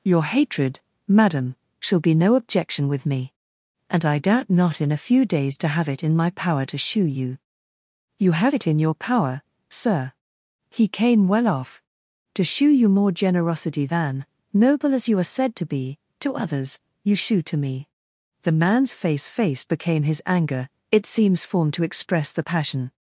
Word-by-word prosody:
Your 175 -5 +3
hatred, 150 - 0 0.3
Madam, 170 -12 +3 0.2
shall 190 - +2
be 160 0 +3
no 180 +8 +5
objection 190 - 0
with 140 -1 -3
me: 135 -3 -3 0.5
and 175 -2 0
I 150 -1 +2
doubt 205 - +1
not 175 -4 +2
in 150 -1 0
a 150 -1 -3
few 255 +2 +4
days 140 - -1
to 170 - -2
have 165 +1 -1
it 140 +1 -5
in 160 0 +1
my 165 +1 +1
power 165 -7 -2
to 145 - -6
shew 200 +7 +2
you 130 -3 -4 0.8
You 190 -4 +3
have 240 - +2
it 265 - -1
in 155 -1 +2
your 160 0 +1
power, 155 - -1 0.3
Sir 155 - -1 0.6
He 225 - +2
came 215 +1 +3
well 220 +4 +2
off 135 - -4 0.5
To 190 - +1
shew 280 - +3
you 260 -7 +6
more 200 +1 +4
generosity 170 -5 -1
than, 140 -3 -3 0.3
noble 275 +7 +3
as 245 -3 -1
you 215 -3 +3
are 180 -2 0
said 260 -3 -1
to 175 - -4
be 135 -1 -6 0.2
to 280 -2 -3
others, 145 - -5 0.2
you 205 0 +3
shew 200 +1 +1
to 160 +1 -5
me. 140 0 -5 0.5
The 170 - 0
man's 215 +11 +3
face 155 -7 -2
face 160 - -1
became 165 -1 -1
his 155 +2 -2
anger: 150 -8 -1 0.2
it 215 -1 +4
seems 200 -6 +2
formed 165 -6 0
to 165 +3 -1
express 165 -1 0
the 165 - -4
passion. 140 -6 -2
170 Hz, 180 wpm, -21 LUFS, 145-205 Hz, 0.8 s, you